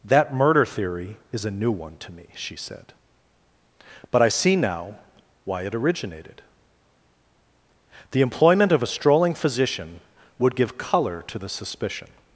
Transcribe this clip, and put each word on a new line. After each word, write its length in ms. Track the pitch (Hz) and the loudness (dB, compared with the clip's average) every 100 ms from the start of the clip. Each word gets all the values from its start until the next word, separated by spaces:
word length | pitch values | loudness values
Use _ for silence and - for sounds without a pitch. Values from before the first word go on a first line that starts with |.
"That 300 | 101 139 147 | 4 4 4
murder 320 | 131 143 156 | 2 4 4
theory 520 | 120 - 92 87 90 107 _ | 2 -2 -4 -4 -10 -14 _
is 140 | 113 | -8
a 60 | 104 | -6
new 200 | 98 117 | -2 -2
one 260 | 98 80 80 | -2 -8 -14
to 140 | - | -18
me," 180 | 85 85 | -18 -20
she 200 | - - | -14 -14
said; 380 | 90 - - - _ _ _ _ _ _ _ _ _ - - - | -12 -14 -16 -18 _ _ _ _ _ _ _ _ _ -20 -20 -2
"but 120 | 120 | 4
I 80 | 117 | 4
see 260 | - 185 | 4 2
now 400 | 190 113 85 90 107 _ _ _ _ | 2 0 -4 -10 -16 _ _ _ _
why 180 | 95 92 | -6 -4
it 120 | 95 | -4
originated. 680 | 113 143 170 101 80 - - _ _ _ _ _ _ _ _ _ _ _ _ _ _ _ - - | -2 -2 -2 -8 -12 -18 -20 _ _ _ _ _ _ _ _ _ _ _ _ _ _ _ -20 -4
The 100 | 131 | 2
employment 500 | 131 - 160 185 202 | 2 6 6 6 4
of 120 | 151 | 2
a 40 | 123 | 0
strolling 480 | - 147 147 175 | 0 4 4 4
physician 680 | 165 151 120 131 - 82 85 _ _ _ - | 0 -2 0 -2 -2 -12 -16 _ _ _ 0
would 160 | 127 | 0
give 220 | 123 120 - | 2 -2 -2
color 460 | - 180 120 85 - | 0 0 0 -6 -10
to 120 | 107 | -10
the 100 | 95 | -10
suspicion." 600 | - - - 107 - 82 _ _ | -10 -12 -8 -6 -8 -14 _ _